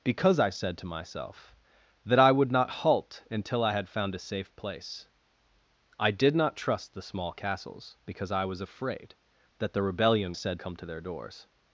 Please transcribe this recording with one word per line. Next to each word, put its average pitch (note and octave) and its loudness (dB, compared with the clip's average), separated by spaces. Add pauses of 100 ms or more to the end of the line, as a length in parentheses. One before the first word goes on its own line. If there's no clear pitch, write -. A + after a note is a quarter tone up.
"Because E3+ 4
I G#2 4
said F#2 -4
to - -12
myself, D#2+ -10 (500)
that B2 6
I C3 10
would C3+ 4
not B2+ 2
halt - 0
until A2+ -2
I G#2+ 2
had G2+ -2
found G2 -4
a F#2 -10
safe - -8
place. - -12 (920)
I G#2+ 4
did C3+ 4
not D#3+ 2
trust - -4
the - -10
small F2 -6
castles - -8
because G2 -8
I F#2+ 0
was F#2+ -6
afraid - -10 (460)
that A2 -4
the G2+ 0
rebellion G2 2
said F2+ -6
come F2+ -8
to - -12
their E2 -10
doors. E2 -12 (280)